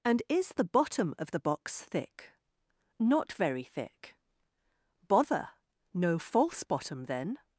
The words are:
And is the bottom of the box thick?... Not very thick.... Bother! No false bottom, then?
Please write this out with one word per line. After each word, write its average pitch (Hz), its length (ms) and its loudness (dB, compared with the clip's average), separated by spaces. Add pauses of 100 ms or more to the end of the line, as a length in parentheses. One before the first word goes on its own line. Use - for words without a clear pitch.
And 233 240 4
is 359 260 0
the 262 100 0
bottom - 560 2
of 156 100 -4
the - 100 -4
box - 440 -4
thick?... - 480 -8 (680)
Not 254 360 2
very 131 300 -2
thick.... - 540 -12 (920)
Bother! - 420 2 (440)
No 175 240 0
false - 460 -2
bottom, 131 420 -6
then? 135 340 -6 (180)